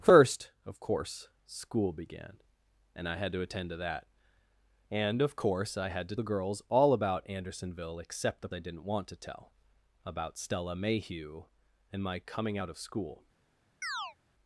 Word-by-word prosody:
First, - - +11 0.2
of - - -12
course, - - -2 0.2
school 100 -6 -1
began, 80 +1 -12 0.6
and 90 - -6
I 85 +1 -1
had 100 -2 -1
to 90 - -1
attend 90 -1 -4
to 85 - -6
that. 85 0 -4 0.8
And, 105 +4 +2
of 145 0 +3
course, 100 -1 +1
I 95 -1 -1
had 90 -1 -4
to 105 - -4
the 120 - 0
girls 100 -1 -1
all 145 -1 +9
about 105 -5 +2
Andersonville 90 -3 -7
except 80 - -2
the - - -8
I 90 - -4
didn't 85 0 -10
want 100 -2 -1
to - - -11
tell, - - -13 0.5
about - - -6
Stella 90 0 -3
Mayhew, 90 -5 -3 0.5
and 100 -1 -4
my 90 -2 -2
coming 110 0 -3
out 95 -3 -3
of 80 - -12
school. - - -6
95 Hz, 160 wpm, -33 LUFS, 90-105 Hz, 0.8 s, First